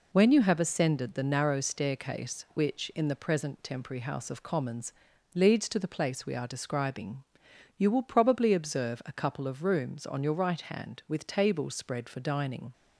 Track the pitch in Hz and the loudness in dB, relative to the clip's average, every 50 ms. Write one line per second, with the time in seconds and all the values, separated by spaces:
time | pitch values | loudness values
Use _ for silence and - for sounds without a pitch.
0 | _ _ - 185 208 240 285 294 214 190 170 160 170 - - - 170 160 156 135 | _ _ 6 6 8 8 8 8 8 6 4 4 2 0 2 2 4 4 4 2
1 | 127 - - - 135 139 143 139 147 151 139 135 135 - - - 147 139 135 - | -2 -4 -4 -2 0 2 2 2 2 2 2 0 -2 -4 -2 -2 -2 -2 -2 -2
2 | - - 123 - 120 120 - - - _ _ - 151 143 - - - - - - | -6 -8 -6 -6 -6 -8 -10 -12 -14 _ _ 0 0 0 0 -6 -12 -8 -4 -2
3 | 156 147 139 _ - - 160 143 - 139 135 _ - - 135 127 123 - 135 127 | -2 -2 -2 _ -2 -2 -2 0 -2 -6 -8 _ -10 -10 -8 -8 -8 -8 -8 -8
4 | 117 147 143 131 - - - - - - - 160 131 120 117 120 120 - _ _ | -6 -6 -6 -6 -6 -8 -12 -12 -6 -2 -2 -2 -2 -2 -6 -8 -10 -12 _ _
5 | _ _ _ _ _ _ _ 175 185 202 226 220 - - - 214 185 - - - | _ _ _ _ _ _ _ 4 6 6 6 4 2 -2 -4 -4 -4 -4 -2 -2
6 | 156 131 131 - - 143 135 123 120 120 - 123 - - - 143 139 135 135 - | -2 -2 -2 -6 -6 -6 -4 -4 -6 -6 -8 -10 -6 -4 -2 0 0 0 -2 -4
7 | - 95 123 135 - _ _ _ _ - - - - _ _ _ 196 202 220 262 | -8 -8 -10 -12 -14 _ _ _ _ -20 -20 -20 -20 _ _ _ 2 2 2 2
8 | 247 - - 240 226 254 247 247 233 226 202 175 151 147 - 143 123 117 120 - | -2 4 4 6 6 6 4 4 4 4 4 2 0 -2 -4 -2 -2 -2 -4 -6
9 | - - - - - 143 - - 139 131 131 131 160 190 190 151 127 123 - - | -10 -14 -8 -4 -4 -4 -2 -4 -6 -6 -6 -4 -2 0 0 0 0 -4 -8 -10
10 | - - 139 139 139 151 151 170 185 180 170 156 - - - - - - 117 - | -10 -6 -4 -2 -2 -2 0 0 0 -2 -2 -4 -6 -10 -10 -8 -8 -10 -12 -14
11 | _ - 156 151 - - - 202 202 214 196 151 135 139 - - - - 127 120 | _ -6 -6 -6 -6 -4 0 2 2 2 2 0 -4 -6 -6 -10 -8 -6 -8 -8
12 | 117 - - 127 123 156 143 143 143 135 120 - 127 123 - _ _ _ _ | -8 -10 -12 -6 -4 -2 -2 -2 -2 -4 -6 -8 -12 -14 -16 _ _ _ _